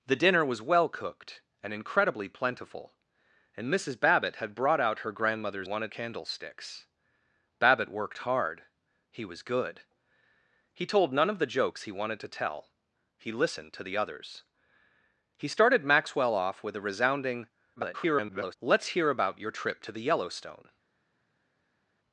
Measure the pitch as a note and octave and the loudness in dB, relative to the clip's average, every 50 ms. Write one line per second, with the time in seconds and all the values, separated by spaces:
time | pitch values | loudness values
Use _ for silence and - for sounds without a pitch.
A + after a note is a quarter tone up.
0 | _ - C3+ A#2 E3 F#3 F#3 E3+ D#3 C3+ A#2+ G#2 A2 C#3 F3 F3 E3+ D3+ - - | _ 0 2 4 6 6 6 6 4 2 0 -2 2 4 6 6 6 4 0 -6
1 | A2 F2 D2+ _ - - - - _ _ _ _ - G2+ G#2 G#2+ G#2+ - - - | -6 -8 -8 _ -20 -20 -20 -20 _ _ _ _ -10 -8 -8 -8 -8 0 2 4
2 | - F#3 C3+ G#2+ G2+ G2 - - B2+ B2 B2 - F#2+ - - - - - _ _ | 4 4 0 -2 -8 -8 -6 -4 -4 -4 -4 -4 -12 -14 -12 -16 -16 -16 _ _
3 | _ _ _ _ _ _ _ _ _ _ _ - A2 B2+ E3+ F#3+ - D3 B2+ - | _ _ _ _ _ _ _ _ _ _ _ -8 -4 -2 -2 -2 -2 -6 -2 2
4 | - D#3 F3 D#3 G2+ F2+ - - A#2+ G#2+ G2+ A2 B2+ C#3+ D#3+ D3 B2+ A2+ G#2+ - | 4 6 6 6 4 0 -4 -4 -8 -8 -4 0 2 2 4 4 2 0 0 -2
5 | - A2 G2+ - A2+ A2 A2 A2 G#2+ G2+ G2 G2 F#2+ F#2 G2+ G#2+ A2 G2+ - - | -6 -8 -4 0 0 0 2 0 -4 -4 -4 -6 -6 -4 -4 -4 -4 -6 -6 -8
6 | A#2 A#2 A2+ F2+ D#2+ - - - E2 D2 - - - - - - - _ _ _ | -8 -8 -8 -8 -8 -10 -10 -10 -12 -14 -12 -14 -14 -14 -14 -16 -18 _ _ _
7 | _ _ _ _ _ _ _ _ _ _ _ _ A#2 B2 C3 A#2 G#2 - F#2 G#2 | _ _ _ _ _ _ _ _ _ _ _ _ 6 6 6 6 2 -4 -2 -4
8 | G#2 - - - - A#2+ B2+ B2+ G2 D#2+ E2 E2+ - _ _ _ _ _ _ _ | -4 -4 -6 -8 -4 -2 0 0 0 -2 -4 -8 -18 _ _ _ _ _ _ _
9 | _ _ _ - A2 F#2 F2 - - - B2 B2+ A2 E2 F2 - - _ _ _ | _ _ _ -10 -10 -10 -10 -14 -6 -2 -2 -2 -2 -4 -8 -12 -20 _ _ _
10 | _ _ _ _ _ _ _ _ _ _ _ _ _ _ _ - F3+ - - G3+ | _ _ _ _ _ _ _ _ _ _ _ _ _ _ _ -10 -6 2 4 4
11 | F3+ C3+ B2+ C#3+ D#3 F#3+ G#3+ F3+ D#3 B2 G#2+ C3+ A2+ F2+ - - - A2+ F#2+ F#2+ | 4 4 4 2 2 2 2 -2 -2 0 2 0 0 0 0 -6 -12 -10 -6 -6
12 | G#2 G#2+ A2 G#2 - G2+ - - B2 F2 D2+ D2 - _ _ _ _ _ _ _ | -4 -6 -6 -8 -10 -12 -8 -6 -6 -6 -6 -8 -12 _ _ _ _ _ _ _
13 | _ _ _ _ - A#2 A2 A#2 D#3 D#3+ - - D#2 D#2 - - F#2+ F#2 F#2 G#2 | _ _ _ _ -10 -8 0 0 0 0 0 -8 -12 -14 -14 -12 -10 -4 -2 -2
14 | G#2 E2+ D2 - - - - - _ _ _ _ _ _ _ _ _ _ _ _ | -2 -2 -6 -14 -14 -18 -18 -20 _ _ _ _ _ _ _ _ _ _ _ _
15 | _ _ _ _ _ _ _ _ - C#3+ - - G#3+ B3 C4+ G#3 C#3+ C#3 C#3+ D#3 | _ _ _ _ _ _ _ _ -8 -6 4 6 6 6 6 4 4 6 4 4
16 | D3+ - - D3+ C3 A#2+ A2 F#2+ F#2 F#2+ G2 - - G#2 G2+ G#2+ G2 G#2 G2 G2 | 4 2 0 2 2 4 4 2 2 0 -2 -4 -8 -8 -6 -4 -4 -4 0 2
17 | A#2+ C3 C#3 C#3+ C3 C3 B2 A#2+ A2+ _ _ _ _ _ _ - A#2 F2 - - | 2 2 2 0 -4 -4 -6 -6 -10 _ _ _ _ _ _ -6 -6 -6 -4 -2
18 | - E3+ D3+ C3+ G#2+ G#2 F#2+ G2 G2+ F#2 - _ A2+ C3 F#3 G#3+ - - - F3 | 0 2 2 2 0 -2 -6 -6 -6 -8 -8 _ 2 2 2 2 2 -2 0 0
19 | E3 D3 C3+ G#2+ G2 F#2+ F#2+ - G2 G#2+ - - - A2 - _ - - G2+ A2 | 2 2 2 0 0 -2 -2 -6 -8 -8 -8 -4 -4 -4 -4 _ -12 -12 -10 -6
20 | A2+ C3+ E3 C3+ F#2 F2 - - - E2+ D#2 - - - _ _ _ _ _ _ | 0 0 0 0 0 -4 -6 -10 -12 -14 -16 -16 -20 -20 _ _ _ _ _ _
21 | _ _ _ _ _ _ _ _ _ _ _ _ _ _ _ _ _ _ _ _ | _ _ _ _ _ _ _ _ _ _ _ _ _ _ _ _ _ _ _ _
22 | _ _ | _ _